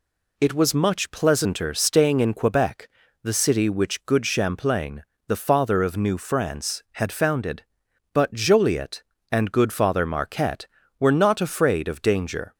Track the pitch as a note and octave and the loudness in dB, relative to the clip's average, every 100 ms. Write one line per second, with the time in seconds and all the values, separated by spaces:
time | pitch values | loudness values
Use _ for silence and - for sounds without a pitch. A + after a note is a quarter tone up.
0 | _ _ _ _ C#3+ C#3+ D#3 C#3+ F#3+ F#3 | _ _ _ _ 0 2 2 2 0 0
1 | - - D#3 D3 G2+ F2 D#2+ D2+ - D#3+ | -8 0 2 2 0 -2 -6 -2 2 2
2 | D3 C#3 A2+ A2 A2+ C3+ G#2 - - _ | 4 2 0 0 0 0 -2 -4 -20 _
3 | _ _ A2 A2 - A2+ G#2+ G2 F#2+ - | _ _ -6 -2 2 2 2 0 -2 -4
4 | - C3+ A#2 - F#2+ F2+ C3+ A2+ D2 C#2+ | -2 0 0 -2 -2 -2 -2 -2 -6 -12
5 | _ _ - G#2 - C#3 B2 G2 F#2 F#2 | _ _ -6 -4 2 0 2 0 0 0
6 | G#2 F#2 - C#3 F2+ D2 - - _ - | -2 -2 -2 -4 -4 -6 -8 -10 _ -6
7 | G#2+ - D#3 D3 F#2+ C#2+ _ _ _ _ | -6 -2 -2 0 -4 -8 _ _ _ _
8 | _ D3 C#3 A2+ A2+ A3 D#3 D#2 C2+ - | _ 0 0 -2 2 4 4 0 -6 -12
9 | _ _ _ A2+ G#2+ B2 A#2 - G2+ F#2 | _ _ _ -2 0 2 0 2 0 2
10 | E2 D#2 C#2 - C3+ C#2 - _ _ _ | 0 -2 -4 -2 -4 -4 -16 _ _ _
11 | C3+ D3 G3+ G#3+ E3+ - D#3 E2+ D#2 D2 | 2 4 2 2 -4 2 2 2 -2 0
12 | A2+ G2 F2 - - | 0 2 -2 -8 -8